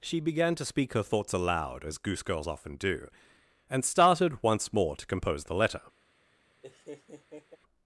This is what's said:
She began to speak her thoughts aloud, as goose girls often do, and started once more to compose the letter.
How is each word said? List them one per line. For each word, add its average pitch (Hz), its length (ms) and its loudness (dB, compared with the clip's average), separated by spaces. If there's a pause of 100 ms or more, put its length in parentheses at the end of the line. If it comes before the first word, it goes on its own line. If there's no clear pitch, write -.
She - 180 -4
began 165 360 2
to 143 100 -8
speak - 280 -2
her 110 100 2
thoughts 104 280 0
aloud, 85 540 -2
as 78 140 -8
goose 95 240 -4
girls 80 240 -2
often 76 280 -8
do, 85 320 -2 (600)
and 131 160 -2
started 175 600 4
once 110 280 2
more 85 220 2
to - 120 -14
compose 78 380 -2
the 82 120 -4
letter. - 260 0 (2000)